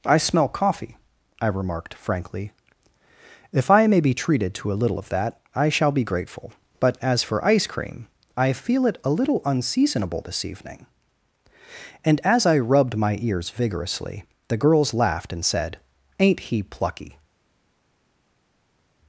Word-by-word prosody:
"I - - +6
smell - - +4
coffee," - - -2 0.4
I 115 - -1
remarked, 95 -5 -5
frankly; 90 +3 -7 1.0
"if 130 -1 0
I 205 +3 +8
may 210 -4 +5
be 135 -6 +2
treated 105 - -1
to 105 - -4
a 100 +3 -3
little 120 - 0
of - - -10
that, - - -3 0.2
I 150 +3 +2
shall 145 0 +3
be 135 -4 0
grateful; 90 -2 -7 0.3
but 125 -1 +2
as 125 -2 +2
for - - -3
ice 210 -1 +4
cream, 120 -3 -9 0.3
I 130 +1 +2
feel 250 - 0
it 225 - -1
a 135 - -1
little 265 - +1
unseasonable 140 - 0
this - - -3
evening. - - -13 1.2
And 155 -2 +4
as 240 -4 +4
I 160 -3 +5
rubbed 130 -2 +3
my 105 -1 0
ears 95 -7 -3
vigorously, 100 -6 -5 0.2
the 115 - -2
girls 150 -1 +3
laughed 95 -8 -1
and 85 -1 -6
said, - - 0 0.4
Ain't 195 -2 +4
he 110 -4 -4
plucky!" 70 -6 -7
125 Hz, 150 wpm, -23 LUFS, 105-155 Hz, 1.2 s, I